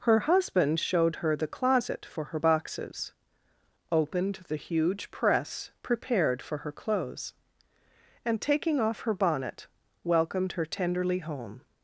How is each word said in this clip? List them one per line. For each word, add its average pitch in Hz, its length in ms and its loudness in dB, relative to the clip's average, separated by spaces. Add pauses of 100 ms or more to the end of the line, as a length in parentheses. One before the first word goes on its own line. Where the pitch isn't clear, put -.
Her 220 200 4
husband 180 580 2
showed 165 380 2
her 156 180 0
the 156 120 -2
closet - 580 -2
for - 200 -8
her 160 140 -6
boxes, - 720 -2 (800)
opened 180 560 0
the 151 80 -2
huge 165 560 -2
press - 600 0 (100)
prepared 170 600 0
for - 160 -6
her 147 140 -6
clothes; 170 640 -4 (920)
and 226 160 0
taking 302 400 2
off 220 220 0
her 220 120 0
bonnet, 156 540 0 (360)
welcomed 170 500 2
her 170 120 -2
tenderly 180 540 -2
home. 131 420 -8 (220)